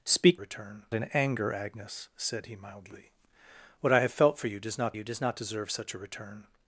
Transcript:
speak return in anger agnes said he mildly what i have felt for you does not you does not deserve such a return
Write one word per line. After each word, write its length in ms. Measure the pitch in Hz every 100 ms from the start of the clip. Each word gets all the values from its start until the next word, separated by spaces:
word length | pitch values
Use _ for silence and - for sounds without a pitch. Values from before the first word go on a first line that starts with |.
speak 380 | - - 180 175
return 480 | - - 104 104 -
in 100 | 113 -
anger 400 | 147 139 117 107
agnes 560 | 101 101 110 104 - - -
said 300 | - 117 104
he 100 | 104
mildly 560 | 101 101 92 104 - _ _ _ - - - _
what 120 | 139
i 80 | 127
have 120 | 123
felt 260 | - 147 -
for 80 | 120
you 140 | 101
does 180 | 110 104
not 160 | 117
you 140 | 107
does 160 | 107 113
not 160 | 127 -
deserve 340 | 107 110 104
such 240 | - 110
a 40 | 95
return 480 | 101 - 104 104 - _